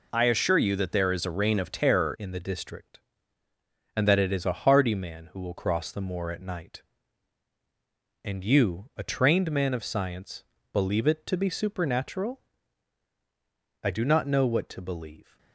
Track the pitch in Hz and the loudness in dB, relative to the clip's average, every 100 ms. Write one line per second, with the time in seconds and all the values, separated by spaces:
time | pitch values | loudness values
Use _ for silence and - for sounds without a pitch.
0 | _ 117 123 117 - 185 104 98 92 104 | _ 0 2 2 2 2 4 2 0 2
1 | 95 92 87 85 104 104 90 - 143 98 | 2 0 -2 0 0 0 -2 0 2 2
2 | 78 - 98 92 92 90 - - _ - | 0 -4 -8 -6 -6 -6 -6 -14 _ -20
3 | _ _ _ _ _ _ _ _ _ - | _ _ _ _ _ _ _ _ _ 0
4 | 104 101 95 95 90 87 - 139 127 101 | 4 4 4 0 -2 2 6 6 6 -2
5 | 90 82 82 98 90 87 95 82 - 101 | -6 -10 -12 -8 -8 -4 -2 -2 -4 -8
6 | 95 90 85 87 92 87 82 - _ _ | -6 -4 -6 -6 -8 -8 -10 -20 _ _
7 | _ _ _ _ _ _ _ _ _ _ | _ _ _ _ _ _ _ _ _ _
8 | _ _ 107 98 95 139 107 85 110 - | _ _ -6 -4 2 4 4 0 -10 -10
9 | - - 131 175 170 143 139 127 - 107 | -8 2 2 4 0 0 0 -2 -2 -4
10 | 92 90 98 - _ _ _ 104 95 107 | -2 -6 -10 -18 _ _ _ 0 2 2
11 | 127 160 - 180 190 - 208 - 160 123 | 2 0 -2 -2 -2 0 -4 0 0 0
12 | 135 - 208 269 _ _ _ _ _ _ | -2 -6 -6 -8 _ _ _ _ _ _
13 | _ _ _ _ _ _ _ _ 104 95 | _ _ _ _ _ _ _ _ -4 -2
14 | 123 156 143 139 131 113 - - 90 85 | 0 0 2 2 2 0 -2 -10 -6 -6
15 | 80 76 - _ _ | -8 -14 -20 _ _